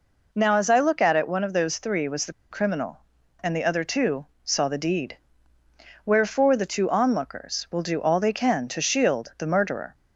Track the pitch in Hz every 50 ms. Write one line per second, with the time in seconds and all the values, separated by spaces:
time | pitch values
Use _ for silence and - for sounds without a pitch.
0 | _ _ _ _ _ _ _ 208 214 214 208 208 202 226 233 247 285 311 311 -
1 | 208 170 160 156 - 156 180 190 202 196 185 180 165 160 - - - 220 208 170
2 | 147 139 143 147 - - - _ _ _ - - 208 202 185 147 123 90 - -
3 | _ _ _ _ _ _ _ _ - 175 165 165 - 175 165 170 165 - - 269
4 | 262 185 143 135 151 _ _ _ _ - - - 147 139 147 143 156 160 185 175
5 | 135 - - _ _ _ _ _ _ _ _ _ _ _ _ _ - - - -
6 | _ 208 208 220 220 208 - 269 269 277 269 220 196 - - - 190 - 156 202
7 | 240 262 233 156 135 _ - - - - - - - _ - 175 165 170 170 151
8 | - 156 165 185 208 214 214 - 240 254 208 143 123 127 - 165 151 - - 269
9 | 262 180 139 117 117 - _ - 160 160 170 196 202 196 127 101 71 64 _ _
10 | _ _ _